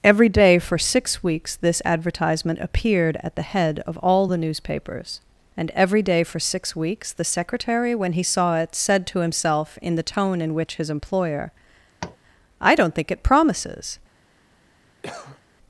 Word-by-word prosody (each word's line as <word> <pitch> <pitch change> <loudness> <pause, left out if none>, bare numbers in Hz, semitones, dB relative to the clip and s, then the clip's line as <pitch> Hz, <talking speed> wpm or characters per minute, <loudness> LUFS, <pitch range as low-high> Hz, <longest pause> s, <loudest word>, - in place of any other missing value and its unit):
Every 210 +3 +8
day 190 -3 +7
for 175 0 -2
six 255 +5 +1
weeks 165 -3 -3
this 170 -1 0
advertisement 165 -1 -1
appeared 180 -4 0
at - - -9
the - - -4
head 165 -7 -1
of 160 - -8
all 185 +2 +3
the 180 -1 -1
newspapers, 150 - -7 0.4
and 165 -1 -5
every 200 +3 +3
day 175 -3 +3
for 165 0 -6
six 185 +3 -2
weeks 180 +6 -5
the 170 - -6
Secretary, 235 +7 -1
when 185 -5 -2
he 180 +2 -1
saw 175 -1 +1
it, 165 0 -4
said 195 -3 +2
to - - -4
himself; 155 -3 -1
in 170 -1 -2
the 165 - -3
tone 195 -4 -2
in 160 -1 -3
which 160 0 -4
his 160 -2 -5
employer, 155 0 -4 1.1
'I - - +7
don't 160 - +2
think 160 -3 -4
it - - -7
promises! 300 +4 +1
175 Hz, 160 wpm, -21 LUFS, 160-195 Hz, 1.1 s, Every